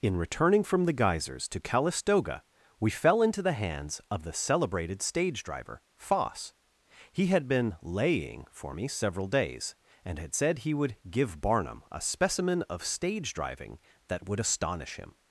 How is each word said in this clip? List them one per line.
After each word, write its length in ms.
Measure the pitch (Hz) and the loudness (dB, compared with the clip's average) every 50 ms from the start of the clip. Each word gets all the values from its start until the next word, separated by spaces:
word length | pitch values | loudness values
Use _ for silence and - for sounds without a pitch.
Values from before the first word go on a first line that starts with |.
In 160 | - 104 92 | 2 2 2
returning 460 | 87 85 - - - 156 175 202 214 202 | 2 0 -2 0 2 4 6 6 6 4
from 220 | - - 185 180 | 4 2 4 4
the 80 | 170 151 | 2 4
Geysers 540 | 120 117 98 85 80 73 69 65 65 - - | 4 4 4 4 2 -2 -6 -8 -8 -8 -6
to 100 | - 95 | -6 -8
Calistoga 840 | - - - 123 143 175 - - - - 202 190 - - 62 - _ _ _ _ _ _ _ _ | -4 0 2 2 2 2 0 0 2 4 4 4 2 0 -6 -8 _ _ _ _ _ _ _ _
we 100 | 110 110 | 0 0
fell 320 | - - - 156 190 233 | 0 6 6 6 6 8
into 220 | 226 220 208 202 180 | 4 4 2 2 0
the 100 | 185 156 | 0 0
hands 480 | 107 107 87 78 71 73 76 - - - _ | 0 -2 -2 -2 -4 -6 -8 -10 -12 -6 _
of 140 | 104 92 78 | -6 -6 -4
the 100 | 85 76 | -6 -6
celebrated 680 | - - - 135 175 160 95 95 90 82 82 95 92 - | -4 0 2 2 2 2 0 0 -2 -2 -2 -4 -4 -4
stage 400 | - - 170 180 185 135 101 - | -2 0 0 0 0 -2 -6 -8
driver, 400 | 78 71 65 58 - 58 - _ _ _ | -8 -10 -10 -10 -12 -14 -16 _ _ _
Foss. 600 | _ - - 196 185 120 - - - - - _ _ _ _ _ _ _ _ - - - - | _ -2 0 0 2 2 -2 -4 -10 -14 -14 _ _ _ _ _ _ _ _ -20 -20 -20 -8
He 160 | _ - 196 | _ 0 2
had 200 | 175 190 170 139 | 4 4 2 4
been 280 | 127 135 127 120 110 87 - - | 4 4 4 4 2 0 -4 -8
"laying" 640 | 85 85 101 123 170 170 101 71 58 - - - - | -4 -2 0 2 2 2 0 -2 -4 -10 -12 -16 -16
for 240 | - - - 73 | -16 -12 -10 -8
me 160 | 67 82 110 | -6 -4 -6
several 400 | 147 - - 117 101 85 95 95 | -4 -2 0 -2 0 0 -2 -4
days, 480 | 98 117 139 107 69 62 60 - - - _ _ _ - _ _ | 0 2 0 0 0 -4 -8 -10 -12 -12 _ _ _ -20 _ _
and 120 | 92 85 | -6 -6
had 200 | 78 82 71 - | -6 -6 -6 -2
said 240 | - 143 156 170 131 | 0 2 0 0 0
he 160 | - 156 151 | -2 -2 0
would 240 | 143 147 135 107 _ _ 92 | 0 0 -2 -2 _ _ -4
"give 320 | 82 120 139 110 82 76 | 0 0 0 0 -2 -4
Barnum 420 | - 101 113 113 82 62 57 58 - _ | 0 2 2 2 2 -2 -8 -14 -14 _
a 120 | - - | -10 -6
specimen 580 | - - - - 175 - - - 180 180 180 175 - - | -6 -6 0 0 0 0 2 0 0 0 0 0 -2 -4
of 160 | - 87 - | -6 -6 -4
stage 480 | - - - 170 180 214 214 156 110 | -4 -4 -2 -2 -4 -4 -4 -6 -6
driving 480 | - - 71 65 65 - 67 52 53 - _ _ _ _ _ - | -4 -4 -4 -6 -6 -8 -12 -14 -14 -16 _ _ _ _ _ -6
that 200 | 92 87 92 95 | -6 -6 -4 -4
would 100 | 104 101 | -2 0
astonish 580 | 110 - - - - 80 90 82 71 - - | 0 0 0 0 0 -2 -2 -4 -6 -10 -10
him." 180 | - - - _ _ _ _ | -12 -14 -16 _ _ _ _